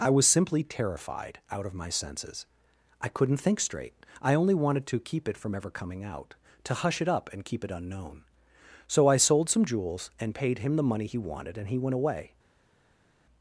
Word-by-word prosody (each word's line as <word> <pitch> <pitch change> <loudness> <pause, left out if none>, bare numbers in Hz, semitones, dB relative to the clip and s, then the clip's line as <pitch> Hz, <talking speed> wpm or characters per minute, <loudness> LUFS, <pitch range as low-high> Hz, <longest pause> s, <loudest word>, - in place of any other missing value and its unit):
I - - +4
was 135 0 +8
simply 165 -2 +6
terrified 110 - -7
out 100 +1 -5
of 95 - -11
my 85 -1 -9
senses. 85 - -5 0.5
I - - -2
couldn't 135 +1 +1
think 190 +8 +1
straight. - - -3 0.3
I 130 - +3
only 180 +6 +5
wanted 145 -4 +1
to 125 - -1
keep 160 +1 -5
it 105 - -4
from 110 - -6
ever 100 0 -7
coming 95 +1 -10
out, 100 -2 -12 0.3
to - - -3
hush 170 -1 0
it - - -5
up 175 -2 0
and 95 +1 -12
keep 120 -3 -6
it 100 - -6
unknown. 90 -2 -10 0.6
So 150 -2 +6
I 135 -1 +7
sold 150 +4 +7
some 225 +5 +5
jewels 100 - -4
and 110 -1 -4
paid 125 0 -1
him 140 +3 -1
the 150 -4 +2
money 110 -2 -1
he 120 +3 -5
wanted 115 - -9
and 105 -3 -9
he 130 - -2
went 130 +1 -1
away. 140 +4 -2
130 Hz, 205 wpm, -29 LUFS, 100-150 Hz, 0.6 s, was